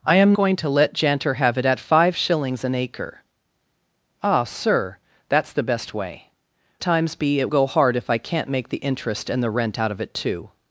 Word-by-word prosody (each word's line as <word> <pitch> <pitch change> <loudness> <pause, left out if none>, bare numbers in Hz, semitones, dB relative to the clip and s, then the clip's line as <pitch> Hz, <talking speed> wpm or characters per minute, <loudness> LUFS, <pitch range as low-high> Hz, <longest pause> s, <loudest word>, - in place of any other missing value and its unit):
I 165 - +5
am 200 +2 +7
going 195 -2 +3
to 155 -5 -3
let 145 +1 +3
Janter 145 -2 +1
have 125 -3 +2
it 125 - 0
at 130 -1 +3
five 170 +2 +4
shillings 135 -7 -1
an 130 0 -1
acre." 125 -1 -6 1.0
"Ah, - - +3
sir, - - -1 0.3
that's - - +1
the - - -1
best - - -4
way. - - -8 0.5
Times 165 -2 0
be, 145 -2 0
it 130 - -1
go 140 -2 +3
hard 135 -3 +3
if 120 - -4
I 120 - +2
can't 160 +7 -4
make 130 -3 -3
the - - -5
interest 130 -6 -4
and 125 - -1
the 115 - 0
rent 115 -1 -2
out 110 -1 0
of 105 - -8
it - - -7
too. - - -5
135 Hz, 205 wpm, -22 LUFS, 125-160 Hz, 1.0 s, am